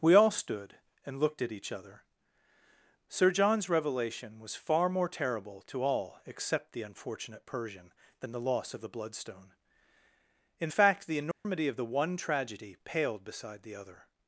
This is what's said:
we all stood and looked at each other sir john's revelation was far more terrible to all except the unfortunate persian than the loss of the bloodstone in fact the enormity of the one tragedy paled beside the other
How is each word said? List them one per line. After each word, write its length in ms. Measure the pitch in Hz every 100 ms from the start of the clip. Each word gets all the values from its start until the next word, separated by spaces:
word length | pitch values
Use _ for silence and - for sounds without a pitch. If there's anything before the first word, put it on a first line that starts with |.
we 140 | 160
all 160 | 190 220
stood 460 | - - 104 101 - _ _
and 140 | - 135
looked 240 | 151 -
at 80 | 120
each 200 | 107 -
other 340 | 101 95 101 _ _ _ _ _ _ _ _ _ _ _
sir 220 | - 185
john's 400 | 185 202 220 180
revelation 680 | 165 151 127 117 - 113 110
was 160 | 113
far 340 | - - 156 180
more 180 | 185 180
terrible 540 | - 135 113 104 98 -
to 160 | 131
all 340 | 139 123 92 -
except 460 | - - - 151 -
the 100 | 120
unfortunate 640 | 104 98 127 110 - 110
persian 480 | - 131 113 98 90 _ - _
than 120 | 120
the 100 | 117
loss 320 | 123 120 -
of 80 | 117
the 80 | 107
bloodstone 640 | 113 110 107 - 95 95 _ _ _ _ _ _ _ _ _ _ _
in 140 | 160
fact 380 | 180 202 180 -
the 100 | 156
enormity 500 | 151 - 208 175 151
of 80 |
the 100 | 123
one 300 | 117 131 160
tragedy 640 | 180 - 147 123 104 104 90
paled 400 | - 165 139 107
beside 380 | 98 - 113 104
the 120 | 110
other 320 | 101 95 87 - _